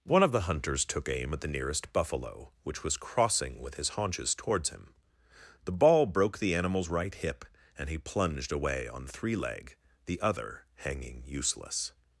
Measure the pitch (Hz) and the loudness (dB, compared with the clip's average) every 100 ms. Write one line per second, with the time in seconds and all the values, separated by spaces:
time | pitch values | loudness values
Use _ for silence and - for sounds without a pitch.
0 | - 180 185 120 87 78 73 69 - - | 6 6 8 4 2 0 0 0 0 -2
1 | 65 64 62 73 76 71 65 - - 92 | -2 -2 -2 -4 -4 -4 -2 -4 0 0
2 | 82 64 60 - - _ - - - - | 0 -2 -6 -12 -18 _ -8 -4 -4 -4
3 | - - 113 - 65 60 65 - - - | -2 2 4 2 -2 -6 -10 -6 -4 -2
4 | 104 87 62 - - 101 76 50 - _ | -2 -2 -2 -2 2 0 0 -6 -20 _
5 | _ _ _ - - - - 90 151 165 | _ _ _ -20 -20 -10 -6 6 8 8
6 | 127 92 104 - 101 85 90 95 85 85 | 6 4 2 2 0 2 2 0 0 -2
7 | 92 - - - - - - - 71 80 | -2 -4 -6 -6 -16 -20 -20 -10 -6 -6
8 | - 104 90 73 - 73 71 67 58 64 | -4 0 2 0 -2 0 0 -2 -4 -8
9 | 65 - 113 107 62 50 - - _ _ | -10 -4 -2 0 -2 -6 -12 -20 _ _
10 | - 90 107 90 53 - _ - 71 67 | -6 0 0 0 -6 -12 _ -8 -6 -4
11 | 60 62 64 69 - - 50 - - _ | -8 -12 -8 -2 -2 -2 -6 -6 -6 _
12 | _ _ | _ _